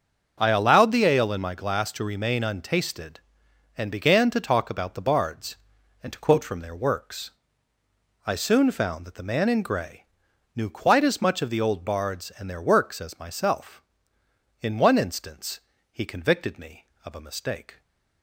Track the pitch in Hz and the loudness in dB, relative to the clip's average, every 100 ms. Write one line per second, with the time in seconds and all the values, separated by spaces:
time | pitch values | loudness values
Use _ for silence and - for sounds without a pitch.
0 | _ _ _ _ 110 107 110 160 226 240 | _ _ _ _ 2 4 6 6 6 4
1 | 196 135 110 101 92 90 98 98 107 - | 4 4 2 0 -4 -6 -4 -2 -4 -6
2 | 107 101 110 123 113 98 - 170 - - | -6 -4 -2 -2 -2 -6 -2 -2 -2 -10
3 | 78 - _ _ _ _ _ - 107 104 | -14 -18 _ _ _ _ _ -8 -6 0
4 | 143 202 240 226 - 120 - 95 92 - | 4 4 4 0 2 0 0 -6 -6 -4
5 | 95 147 82 - - - _ _ _ _ | 0 2 0 -6 -16 -16 _ _ _ _
6 | - - - 127 - 87 82 85 131 98 | -14 -4 2 2 2 -10 -10 -4 -2 -2
7 | _ - - _ _ _ _ _ _ _ | _ -16 -16 _ _ _ _ _ _ _
8 | _ _ - 95 - 233 269 - 98 80 | _ _ -6 -4 2 4 4 2 -2 -2
9 | 92 - 95 127 208 233 185 95 80 - | -12 -12 -4 0 2 0 0 -4 -4 -14
10 | _ _ _ _ _ 117 110 - - 247 | _ _ _ _ _ -6 -6 0 4 6
11 | 294 - - - 131 113 110 98 87 101 | 4 2 0 0 -4 0 0 0 -2 -2
12 | 98 92 - - 95 87 90 208 - - | -4 -6 -14 -12 -10 -6 2 2 2 -12
13 | 82 - 85 - 196 - - - _ _ | -14 -12 -12 -4 -2 -2 -8 -20 _ _
14 | _ _ _ _ _ _ 113 107 185 262 | _ _ _ _ _ _ -6 2 4 4
15 | 101 - - 78 - - _ _ _ - | 0 -6 -12 -14 -12 -12 _ _ _ -10
16 | 107 92 85 175 104 82 80 80 _ _ | -8 -4 0 0 -2 -10 -20 -20 _ _
17 | - 80 78 - - 107 - - _ _ | -16 -16 -12 -10 -8 -8 -12 -20 _ _
18 | _ _ | _ _